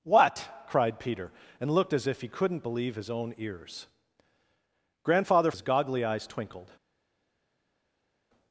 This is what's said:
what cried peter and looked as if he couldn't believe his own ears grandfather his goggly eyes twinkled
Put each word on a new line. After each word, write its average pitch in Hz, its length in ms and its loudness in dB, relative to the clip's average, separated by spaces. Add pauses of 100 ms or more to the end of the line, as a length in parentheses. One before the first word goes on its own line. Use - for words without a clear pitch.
what - 640 4
cried 117 320 2
peter 95 320 -6 (280)
and 135 100 -4
looked 175 240 2
as 131 140 0
if 131 140 -4
he 123 60 -10
couldn't 180 380 -4
believe 120 320 -4
his 107 160 -8
own 117 260 -4
ears 98 500 -12 (1160)
grandfather 170 480 4
his 95 120 -12
goggly 131 420 0
eyes 110 220 -2
twinkled 95 440 -10 (1800)